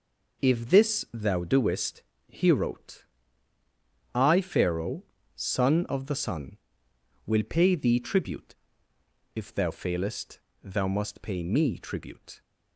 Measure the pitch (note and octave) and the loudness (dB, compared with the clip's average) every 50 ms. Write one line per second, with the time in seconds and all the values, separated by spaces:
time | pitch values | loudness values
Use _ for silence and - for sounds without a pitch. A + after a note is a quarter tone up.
0 | _ _ _ _ _ _ _ _ - C3 B2 A#2 A#2 A#2 E3 G3+ A3+ - - - | _ _ _ _ _ _ _ _ 2 2 2 2 0 6 6 6 6 6 -2 -6
1 | - _ - A2+ G#2 G#2 F#2 F2+ F2 F2 C3 C3+ A#2+ F#2 F2 - - - - - | -8 _ -10 -2 0 0 0 0 0 2 2 4 4 2 0 0 -4 -8 -8 -12
2 | _ _ _ _ _ _ - - - F3+ D3 G#2+ F2+ C#2 - - _ - - - | _ _ _ _ _ _ -6 0 4 4 4 4 2 -4 -4 -10 _ -20 -20 -20
3 | _ _ _ _ _ _ _ _ _ _ _ _ _ _ _ _ _ _ _ _ | _ _ _ _ _ _ _ _ _ _ _ _ _ _ _ _ _ _ _ _
4 | _ _ _ B2 C3 D3 E3+ F#3+ F#3 - - C3 G2+ F2+ E2 E2 D#2+ F#2 C#3 F3+ | _ _ _ 2 4 4 4 2 0 0 0 2 2 2 2 -2 -4 -4 -6 -8
5 | - _ _ _ _ _ _ - - - - - B2+ C3+ D#3 E3+ F3 - C#3 C3+ | -12 _ _ _ _ _ _ -10 -8 -6 0 2 2 4 4 2 0 -2 -4 -6
6 | C3+ - C#3+ - - - F#2 D#2 C#2 - - _ _ _ _ _ _ _ _ _ | -4 -6 -6 -4 -4 -4 -6 -6 -8 -10 -14 _ _ _ _ _ _ _ _ _
7 | _ _ _ _ _ - G#2+ G#2+ G#2 - - D#3+ F3 F#3+ F#3 D3 - A#2+ A#2+ B2 | _ _ _ _ _ 0 0 0 0 0 0 2 2 2 2 2 2 2 2 2
8 | A#2+ - - F#3+ D3 - D#2 - _ _ - _ _ _ _ _ _ _ _ _ | 0 0 -2 -2 -2 -2 -10 -10 _ _ -20 _ _ _ _ _ _ _ _ _
9 | _ _ _ _ _ _ _ A2+ G2+ - _ - F#2 E2+ E2 - - F2+ F2 F2 | _ _ _ _ _ _ _ -10 -10 -6 _ -2 -2 -2 -2 -4 -4 -4 -2 -2
10 | F#2+ G#2+ - - - _ - _ _ _ _ _ - G2+ F#2+ G#2 F#2+ F#2+ F#2+ G2+ | -4 -4 -6 -8 -14 _ -18 _ _ _ _ _ -16 -6 -2 -2 0 0 0 -2
11 | G#2 - - - - - G2 F2+ E2+ F2 G#2 C#3+ E3 B2+ F2+ F2 - - - E2+ | -4 -4 -8 -12 -8 -6 -4 -4 -2 -2 0 0 0 0 -2 -4 -8 -8 -8 -8
12 | - C2+ - - _ - - _ _ _ _ _ _ _ _ | -8 -10 -16 -16 _ -20 -20 _ _ _ _ _ _ _ _